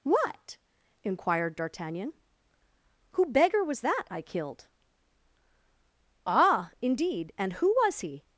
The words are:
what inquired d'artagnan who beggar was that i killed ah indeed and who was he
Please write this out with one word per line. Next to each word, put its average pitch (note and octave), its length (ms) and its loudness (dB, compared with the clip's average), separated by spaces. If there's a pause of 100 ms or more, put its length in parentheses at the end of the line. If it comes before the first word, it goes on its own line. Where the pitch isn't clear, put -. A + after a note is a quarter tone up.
what - 540 -2 (460)
inquired E3+ 520 -2
d'artagnan E3+ 580 -8 (1000)
who F#4 120 2
beggar E4+ 380 4
was D4 180 -4
that F4 280 0
i E3+ 120 -8
killed D3+ 460 -8 (1600)
ah G#3+ 460 4 (100)
indeed B3+ 580 -2
and F#3+ 160 -2
who F4+ 140 2 (160)
was - 160 -2
he D3 220 -10 (160)